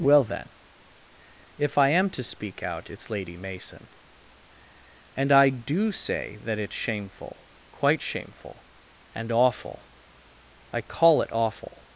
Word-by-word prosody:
"Well 145 0 +7
then; 100 -4 -7 1.1
if 145 0 -1
I 140 -1 +6
am 185 +6 +4
to 130 - -5
speak 105 -4 -6
out, - - -5
it's - - -10
Lady 95 -5 -5
Mason. 95 0 -7 1.3
And 140 +1 0
I 140 0 +8
do 145 - -1
say 105 - -2
that 110 -1 -2
it's 105 -1 -4
shameful, 105 -4 -5 0.3
quite - - +2
shameful; - - -8 0.5
and 115 0 -5
awful; 120 0 +1 0.9
I - - -1
call 165 -2 +5
it - - -4
awful." 115 -1 -3
120 Hz, 130 wpm, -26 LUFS, 105-145 Hz, 1.3 s, I